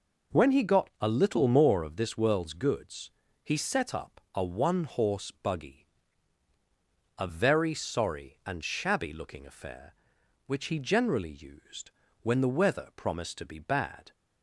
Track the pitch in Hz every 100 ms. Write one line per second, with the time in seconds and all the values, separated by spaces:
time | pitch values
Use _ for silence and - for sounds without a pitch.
0 | _ _ _ - 269 269 202 196 - _
1 | 107 117 190 - 127 127 151 95 78 80
2 | 113 - 110 101 80 82 139 104 - -
3 | - _ _ _ - 151 - 269 247 98
4 | - - _ - 90 92 151 185 151 -
5 | 107 101 - _ 104 90 73 67 _ _
6 | _ _ _ _ _ _ _ _ _ _
7 | _ - 92 82 120 156 165 151 - -
8 | 104 73 69 _ - 87 - - 180 196
9 | 82 78 78 71 69 - 71 64 65 _
10 | _ _ _ _ - 135 - 160 127 214
11 | 247 131 82 71 71 71 _ - - _
12 | _ _ 110 127 131 135 190 - 67 -
13 | 101 82 85 - 82 78 76 139 80 -
14 | - _ _ _